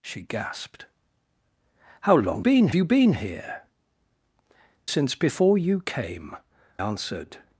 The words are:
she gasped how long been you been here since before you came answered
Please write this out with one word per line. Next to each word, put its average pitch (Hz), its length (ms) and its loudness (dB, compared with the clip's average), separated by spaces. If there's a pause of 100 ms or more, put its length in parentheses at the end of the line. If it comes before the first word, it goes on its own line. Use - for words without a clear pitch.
she - 200 -14
gasped - 640 -10 (1160)
how 196 140 6
long 104 300 0
been 247 360 4
you 185 100 2
been 233 300 4
here - 480 -10 (1200)
since 143 300 -2
before 185 440 2
you 185 220 0
came 85 540 -10 (420)
answered 95 640 -8 (200)